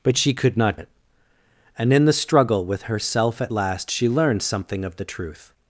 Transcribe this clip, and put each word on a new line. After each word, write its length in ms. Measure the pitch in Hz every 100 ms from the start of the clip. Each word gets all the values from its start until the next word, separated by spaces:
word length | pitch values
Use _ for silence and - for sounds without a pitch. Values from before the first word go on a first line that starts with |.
But 140 | 135 127
she 160 | 139
could 240 | 123 123 101
not 220 | 110
it, 140 | - - _ _ _ _ _ _ _ _ -
and 160 | 120
in 120 | 139
the 80 | 151
struggle 520 | 147 - 151 120 104
with 180 | 90 98
herself 580 | - 107 - 117 117 113
at 120 | 120
last 400 | 107 95 95 -
she 180 | - 120
learned 340 | 131 156 104
something 420 | - 101 92 98
of 120 | 95 -
the 80 |
truth. 480 | 95 - 85 - - _